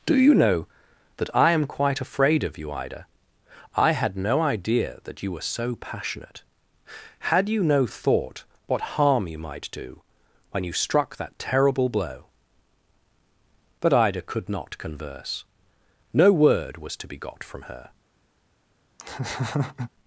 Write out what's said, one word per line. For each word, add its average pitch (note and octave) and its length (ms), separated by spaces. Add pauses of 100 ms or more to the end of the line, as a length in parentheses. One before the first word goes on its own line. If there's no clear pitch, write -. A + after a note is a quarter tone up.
"Do C4 120
you C4 160
know G#2 340 (500)
that - 160
I C#3 180
am D#3 160
quite C#3 340
afraid C#3 420
of D#2+ 140
you, D2+ 140
Ida? C2+ 340 (720)
I D3 160
had A#2 260
no A2 240
idea A2 640
that - 180
you G2 100
were E2+ 120
so A#2+ 320
passionate. - 680 (880)
Had F#3+ 180
you G#3+ 160
no C#3+ 220
thought - 580 (220)
what - 320
harm C3+ 300
you D#2+ 100
might D2+ 340
do C2 300 (500)
when F#2+ 120
you E2+ 100
struck - 440
that - 200
terrible C3+ 500
blow?" E2+ 380 (1500)
But D3+ 140
Ida G#2 300
could - 260
not F#2+ 300
converse; C#2+ 680 (680)
no F3+ 200
word G2 460
was D2+ 180
to - 100
be C#2+ 100
got - 260
from C#2+ 200
her. - 280 (2250)